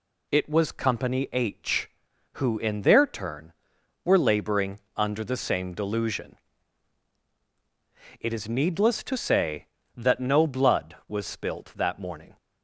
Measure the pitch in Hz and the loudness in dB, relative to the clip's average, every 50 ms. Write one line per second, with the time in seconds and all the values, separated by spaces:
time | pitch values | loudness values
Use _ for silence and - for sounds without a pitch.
0 | _ _ _ _ _ _ - 147 - - 147 165 160 - - - - 135 120 110 | _ _ _ _ _ _ 0 0 0 2 0 0 0 0 -4 0 2 2 2 2
1 | 127 120 127 131 135 - - 127 123 104 - _ _ - - - - - _ _ | -2 -2 0 -2 -4 -2 -2 -2 -2 -2 -4 _ _ -4 -4 -4 -4 -8 _ _
2 | _ _ _ _ _ _ _ - 139 123 110 107 113 110 104 107 101 147 190 262 | _ _ _ _ _ _ _ -2 -2 -2 0 0 -2 -2 -2 2 4 6 6 6
3 | 294 - - - 98 82 76 73 78 82 _ _ _ _ _ _ _ _ _ _ | 4 2 -4 -8 -8 -8 -8 -10 -16 -20 _ _ _ _ _ _ _ _ _ _
4 | _ - 190 185 147 117 107 107 92 107 104 101 98 98 95 98 _ _ _ - | _ 4 4 4 6 4 2 2 0 0 0 0 0 -2 -6 -12 _ _ _ -2
5 | 107 104 104 104 110 98 127 123 - - 98 92 92 92 87 98 101 101 107 113 | -2 0 0 -4 -4 -4 -4 -4 -2 -2 -2 -2 -2 -4 -4 -4 -4 -2 -2 -2
6 | 113 113 104 - - - - _ _ _ _ _ _ _ _ _ _ _ _ _ | -2 -2 -4 -6 -10 -12 -20 _ _ _ _ _ _ _ _ _ _ _ _ _
7 | _ _ _ _ _ _ _ _ _ _ _ _ _ _ _ _ _ _ _ _ | _ _ _ _ _ _ _ _ _ _ _ _ _ _ _ _ _ _ _ _
8 | - - - _ - 117 113 110 - 107 113 127 143 180 165 196 208 233 226 - | -20 -20 -16 _ -4 -4 -4 -4 -4 -2 -2 0 0 0 0 2 0 0 0 -2
9 | - - 269 240 - - 120 101 87 78 76 76 - _ _ _ _ _ _ 123 | -6 -6 -6 -6 0 2 2 2 2 0 -4 -8 -12 _ _ _ _ _ _ -2
10 | 110 127 120 - 127 127 139 151 165 151 127 131 135 131 101 80 - - - - | 0 0 2 2 0 2 4 4 2 2 0 4 4 4 4 4 -2 -8 -20 -20
11 | _ _ 104 104 101 - - - - 92 82 87 - - - 101 95 90 - - | _ _ -6 -4 -4 -6 -10 -6 -4 -4 -4 -6 -10 -14 -4 -2 -2 -2 -2 -4
12 | 98 90 85 80 80 80 - _ _ _ _ _ | -8 -8 -8 -10 -14 -20 -20 _ _ _ _ _